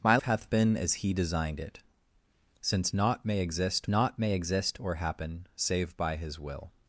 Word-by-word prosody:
"My 110 Hz, +1 st, +8 dB
hath 110 Hz, -3 st, -1 dB
been 110 Hz, 0 st, +5 dB
as 85 Hz, -5 st, +2 dB
He 100 Hz, +2 st, -1 dB
designed 80 Hz, -4 st, -1 dB
it, -, -, -10 dB, 0.8 s
since 90 Hz, -3 st, +1 dB
naught 105 Hz, +5 st, +1 dB
may 105 Hz, -2 st, 0 dB
exist 90 Hz, +2 st, 0 dB
naught 110 Hz, +5 st, +2 dB
may 110 Hz, -3 st, +1 dB
exist 95 Hz, +1 st, 0 dB
or 90 Hz, -3 st, -3 dB
happen 80 Hz, +1 st, -6 dB
save 90 Hz, -1 st, 0 dB
by 80 Hz, -2 st, -1 dB
His 80 Hz, -1 st, -8 dB
Will. 75 Hz, +5 st, -11 dB
90 Hz, 175 wpm, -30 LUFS, 80-105 Hz, 0.8 s, My